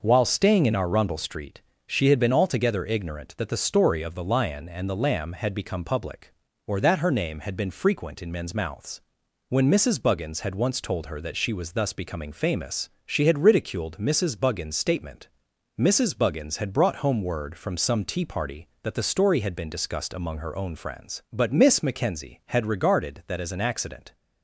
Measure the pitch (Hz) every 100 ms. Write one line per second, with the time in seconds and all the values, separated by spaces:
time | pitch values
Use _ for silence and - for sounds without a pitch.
0 | 104 127 123 - 196 208 131 101 90 104
1 | 98 80 - 80 71 - _ _ _ -
2 | 135 135 120 131 180 123 120 101 80 110
3 | 90 76 73 - 113 - - 202 170 80
4 | 82 87 87 123 98 73 82 85 98 98
5 | 143 95 78 87 107 98 - 90 85 131
6 | 90 - - _ _ _ - 101 131 180
7 | 175 123 82 78 104 95 95 - 190 202
8 | 76 78 85 87 87 107 85 69 - -
9 | _ _ _ _ _ 131 131 196 254 156
10 | 123 87 78 80 101 92 127 - - 90
11 | 76 78 82 71 - 101 82 113 104 -
12 | 87 87 76 - 165 117 67 - - _
13 | - - 147 147 180 208 - 95 82 82
14 | 110 151 170 107 131 98 78 - - 165
15 | 73 64 - _ _ _ _ - 143 208
16 | 202 110 107 78 76 - 101 98 185 -
17 | 143 120 90 80 73 82 104 90 - 117
18 | 95 180 175 92 76 71 - _ 110 110
19 | - - 196 156 98 87 80 80 - 78
20 | - 90 85 78 80 87 95 78 76 64
21 | - - _ 110 117 143 269 - 143 -
22 | 117 80 67 - _ 123 110 101 170 180
23 | 76 73 - 90 85 92 117 - 90 65
24 | - _ _ _